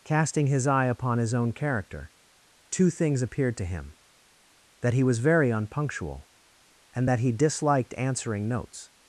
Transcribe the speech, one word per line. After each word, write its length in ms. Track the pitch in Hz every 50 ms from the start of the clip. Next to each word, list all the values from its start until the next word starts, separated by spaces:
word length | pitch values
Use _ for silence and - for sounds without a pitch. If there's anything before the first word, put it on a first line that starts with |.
| _
Casting 440 | - 156 151 160 147 - 156 147
his 200 | 135 143 135 120
eye 180 | 143 135 135 131
upon 320 | 127 120 - 127 127 120
his 160 | 117 117 110 123
own 180 | 120 120 120
character, 600 | 113 - 147 147 131 107 90 _ - 76 67 - _ _ _ _ _ _ _ _ _ _ _ _
two 200 | - - 185 175
things 320 | - - 170 151 143 127
appeared 340 | 127 117 - - 135 123 113
to 80 | - 98
him: 320 | 85 92 80 71 71 - _ _ _ _ _ _ _ _ _ _ _ _ _ _ _ _ _
that 120 | - 120 117
he 100 | 131 131
was 160 | 127 120 113
very 320 | 120 156 165 165 147 123
unpunctual, 800 | 113 107 107 - - 147 147 139 - - 90 76 69 67 - _ _ _ _ _ _ _ _ _ _ _ _ _ -
and 140 | 123 127
that 140 | 127 127 113
he 120 | 123 131
disliked 640 | 113 110 147 156 - - 156 147 143 135 120 - -
answering 540 | - 127 135 127 - - 117 107 101 104 110
notes. 420 | 123 107 - - - - - - _ _ _